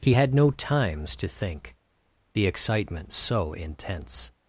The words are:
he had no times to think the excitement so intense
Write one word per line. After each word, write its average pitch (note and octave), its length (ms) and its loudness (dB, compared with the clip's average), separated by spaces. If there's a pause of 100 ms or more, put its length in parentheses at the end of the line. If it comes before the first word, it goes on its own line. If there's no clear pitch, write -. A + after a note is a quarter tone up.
he B2+ 140 4
had C3 200 4
no C#3+ 180 6
times G2 640 -2
to G2 100 -4
think - 480 -8 (580)
the G#2 120 2
excitement F#2 680 0
so F2 420 0
intense D#2+ 800 -8 (180)